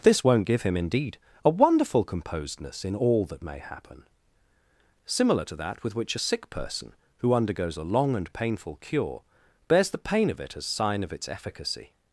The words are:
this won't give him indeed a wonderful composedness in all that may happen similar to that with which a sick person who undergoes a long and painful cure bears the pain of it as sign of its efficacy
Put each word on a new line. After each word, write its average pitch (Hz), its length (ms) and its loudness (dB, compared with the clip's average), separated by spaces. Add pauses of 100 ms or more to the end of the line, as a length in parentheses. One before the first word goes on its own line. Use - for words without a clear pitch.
this - 200 6
won't 120 220 6
give 117 180 0
him 92 120 2
indeed 101 420 -2 (280)
a 147 40 8
wonderful 269 540 4
composedness 76 840 -8
in 95 100 -2
all 113 320 2
that 78 160 -12
may 73 160 -10
happen - 440 -16 (1000)
similar 208 400 2
to - 100 -10
that 78 280 -6
with 104 120 -4
which 113 200 -4
a - 40 -4
sick - 320 -2
person 62 440 -8 (240)
who 123 160 4
undergoes 95 440 0
a 78 60 -8
long 127 320 2
and 90 160 -4
painful 110 500 -6
cure 85 420 -4 (440)
bears 185 220 4
the - 80 -6
pain 214 320 0
of 92 100 -4
it 69 160 -10
as - 100 -10
sign 104 380 0
of 82 100 -6
its 71 160 -10
efficacy - 640 -10 (200)